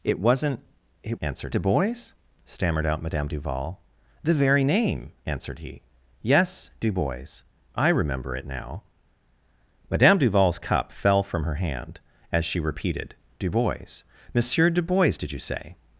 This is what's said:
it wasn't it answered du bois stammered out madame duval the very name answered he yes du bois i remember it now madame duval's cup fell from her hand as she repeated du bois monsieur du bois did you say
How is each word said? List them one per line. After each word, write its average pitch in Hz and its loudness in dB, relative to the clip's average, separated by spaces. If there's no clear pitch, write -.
it 104 0
wasn't 131 2
it 113 -6
answered 71 -4
du 104 2
bois 156 0
stammered 80 -2
out 78 0
madame 76 -2
duval 71 -6
the 165 2
very 139 4
name 135 0
answered 69 -6
he 71 -12
yes 156 2
du 110 0
bois 67 -4
i 135 2
remember 67 0
it 65 -8
now 65 -8
madame 143 6
duval's 98 4
cup - -2
fell 98 2
from 82 -2
her 80 0
hand 76 -4
as 85 2
she - -2
repeated 76 -2
du 92 -2
bois 104 -2
monsieur 160 4
du 170 2
bois 180 2
did 76 -4
you 69 -6
say - -8